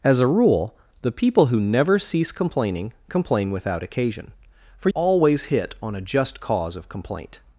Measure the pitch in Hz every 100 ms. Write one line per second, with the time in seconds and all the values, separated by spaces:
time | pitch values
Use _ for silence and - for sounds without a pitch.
0 | 135 127 127 190 240 90 98 _ _ _
1 | 123 - 240 233 139 117 101 117 160 196
2 | - 165 165 - 180 143 107 87 104 -
3 | _ 180 175 113 98 95 98 85 85 -
4 | 120 107 - - - _ - - 190 160
5 | 180 185 151 147 - 127 90 - 110 98
6 | 95 135 131 - - 104 82 87 - 101
7 | - 87 - - _